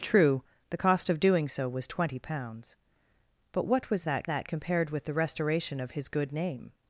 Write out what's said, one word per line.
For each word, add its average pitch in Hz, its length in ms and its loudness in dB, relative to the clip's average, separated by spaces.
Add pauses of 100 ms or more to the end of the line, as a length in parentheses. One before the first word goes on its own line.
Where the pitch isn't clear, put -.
True, 143 420 4 (280)
the 170 60 -4
cost 185 320 2
of 160 100 2
doing 175 280 4
so 135 220 -2
was 127 180 -4
twenty 135 320 -4
pounds: 120 560 -10 (760)
but - 160 0
what 254 220 0
was 190 140 0
that 143 240 -2
that 147 240 -2
compared 170 420 0
with 151 160 -4
the 151 80 -4
restoration 156 680 0
of 127 120 -6
his 143 180 -6
good 143 220 -2
name? 151 400 -4 (180)